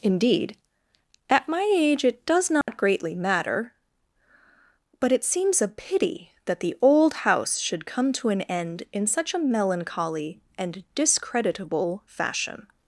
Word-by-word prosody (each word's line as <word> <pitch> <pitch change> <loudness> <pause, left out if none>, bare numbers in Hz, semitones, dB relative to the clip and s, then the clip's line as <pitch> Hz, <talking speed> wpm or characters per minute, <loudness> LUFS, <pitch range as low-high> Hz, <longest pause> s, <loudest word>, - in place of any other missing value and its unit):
Indeed, 210 +2 +1 0.7
at - - +4
my 330 +4 -1
age, 295 -6 +3
it 245 -1 +1
does 350 +3 +3
not 295 -3 0
greatly 195 -5 0
matter, 195 +5 -1 1.3
but 255 -1 +1
it 250 -2 +3
seems 365 +9 +3
a 215 - +2
pity 340 - -4
that 180 - -3
the 175 - -3
old 300 +4 +7
house - - +1
should - - -3
come 260 +1 -1
to 235 - -1
an 195 -2 0
end 175 -2 -6
in 205 0 -3
such 330 - +1
a 365 - -1
melancholy 175 - -2 0.2
and 185 +1 -7
discreditable 195 - 0
fashion." - - -4
220 Hz, 140 wpm, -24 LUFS, 180-295 Hz, 1.3 s, old